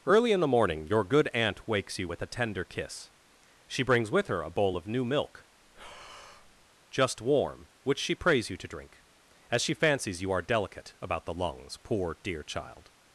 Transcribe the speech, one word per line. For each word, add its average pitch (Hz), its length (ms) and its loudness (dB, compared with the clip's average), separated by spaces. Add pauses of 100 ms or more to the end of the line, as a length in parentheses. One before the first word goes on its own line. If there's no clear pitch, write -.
"Early 220 260 6
in 196 80 4
the 165 80 4
morning 92 400 4
your 104 160 4
good 139 280 2
aunt 113 360 0
wakes 104 320 -2
you 90 100 -4
with 85 140 -6
a 98 120 -8
tender 107 300 -4
kiss; - 480 -10 (560)
she - 140 -4
brings 117 300 4
with - 160 2
her 90 160 -2
a 80 80 -8
bowl 95 260 2
of 87 140 -6
new 123 160 -2
milk, 123 420 -4 (1400)
just - 320 0
warm, 107 480 0 (140)
which 139 160 0
she - 160 -2
prays 135 340 2
you 92 80 -6
to - 100 -14
drink, - 360 -16 (480)
as 120 100 2
she 135 140 0
fancies 117 480 0
you 95 80 -2
are 92 100 2
delicate 104 580 -4
about 87 280 -6
the 85 80 -6
lungs, 71 420 -6
poor 92 460 -4
dear 80 200 -8
child! - 480 -12 (240)